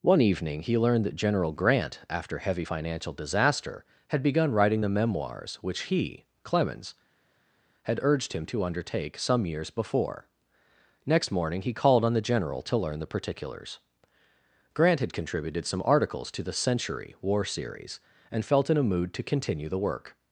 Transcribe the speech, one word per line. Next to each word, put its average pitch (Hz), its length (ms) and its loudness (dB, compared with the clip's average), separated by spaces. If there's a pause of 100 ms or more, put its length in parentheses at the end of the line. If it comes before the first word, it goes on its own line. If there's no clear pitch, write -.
One 175 200 6
evening 82 420 2
he 117 160 0
learned 117 260 4
that - 100 -2
General 98 360 2
Grant, 87 480 2 (100)
after 85 300 -4
heavy 90 260 -2
financial 80 500 -4
disaster, 92 720 0 (240)
had 135 140 -2
begun 147 300 2
writing 107 300 4
the 104 100 0
memoirs 80 720 -2
which 90 200 -4
he 147 440 -4 (160)
(Clemens) - 520 -2 (880)
had 113 180 -2
urged 143 320 0
him 80 120 -4
to 104 180 -2
undertake 85 540 -4
some 120 280 2
years 78 240 -4
before. - 580 -2 (800)
Next 160 260 2
morning 87 300 0
he 120 100 -2
called 123 320 4
on 117 80 2
the 117 80 2
General 87 420 0
to - 140 -2
learn 78 240 -2
the 80 60 -4
particulars. - 760 -8 (920)
Grant 165 260 4
had 104 140 -2
contributed 82 520 -4
some 92 200 -4
articles 117 460 2
to - 100 -8
the 87 100 -6
"Century" - 680 -4
war 101 240 0
series, - 540 -8 (300)
and 113 140 -2
felt 139 240 2
in 160 80 4
a 147 80 2
mood 90 300 0
to - 80 -6
continue 80 480 -2
the 92 80 -2
work. 92 400 -4 (140)